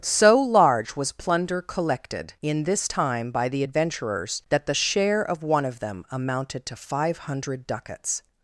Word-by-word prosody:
So 220 +4 +8
large 205 - +5
was 140 -2 -2
plunder 180 +1 -1
collected, 165 -7 -4
in 150 0 -1
this 195 +5 +1
time, 125 -9 -1
by 120 0 0
the 140 +1 -2
adventurers, 155 +4 -2
that 145 0 +1
the 145 - 0
share 205 +5 +3
of 175 -5 -4
one 155 -2 +1
of 125 -2 -6
them 105 -5 -8
amounted 130 0 -5
to 125 - -8
five 155 +8 -3
hundred 135 -3 -7
ducats. - - -4
145 Hz, 165 wpm, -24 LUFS, 130-175 Hz, -, So